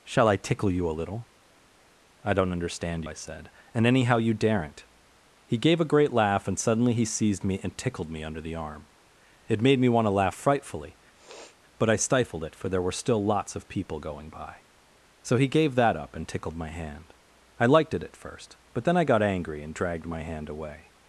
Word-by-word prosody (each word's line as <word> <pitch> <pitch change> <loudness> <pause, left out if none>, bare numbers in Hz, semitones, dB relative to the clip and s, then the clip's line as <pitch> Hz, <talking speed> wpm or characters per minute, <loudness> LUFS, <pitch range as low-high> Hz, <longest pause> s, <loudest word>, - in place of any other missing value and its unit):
Shall - - +3
I - - +5
tickle 105 - -1
you 90 -1 -1
a 80 - -5
little? 95 +8 -8 1.0
I 100 - +1
don't 95 -2 +1
understand 85 -1 -5
I 75 - -10
said, - - -13 0.2
and 115 0 +2
anyhow 125 -1 +5
you 115 0 +2
daren't. 105 -8 -1 0.6
He 120 - -1
gave 165 +8 +4
a 150 -3 0
great 150 -3 +6
laugh 100 -4 +2
and 95 - -3
suddenly 120 +1 +3
he 115 0 +1
seized 105 -3 0
me 95 -1 -2
and 90 - -8
tickled 95 -11 -5
me 80 -1 -9
under 80 0 -9
the 80 +1 -9
arm. 75 -2 -11 0.6
It 110 -1 -1
made 135 0 +6
me 125 - +5
want 115 -2 +4
to 105 - +2
laugh 95 -2 +2
frightfully, 140 0 -2 0.8
but - - +2
I - - +5
stifled - - +1
it - - -10
for 95 - -7
there 95 -1 0
were 90 0 -2
still 110 +2 0
lots 105 0 -1
of - - -11
people - - -7
going 75 0 -11
by. - - -15 0.6
So - - +1
he 140 - +4
gave 155 -1 +2
that 115 -6 +4
up 75 -2 -11
and - - -9
tickled 80 - -8
my 80 -2 -8
hand. 80 -2 -13 0.4
I 120 - +4
liked 155 +4 +5
it - - -3
at - - -16
first, - - -17 0.2
but - - -6
then 175 0 +4
I 175 - +5
got 115 -8 +4
angry 85 -7 -2
and 75 +1 -12
dragged 85 -2 -4
my 80 -1 -7
hand 75 -1 -9
away. 75 0 -12
100 Hz, 215 wpm, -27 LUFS, 80-120 Hz, 1.0 s, great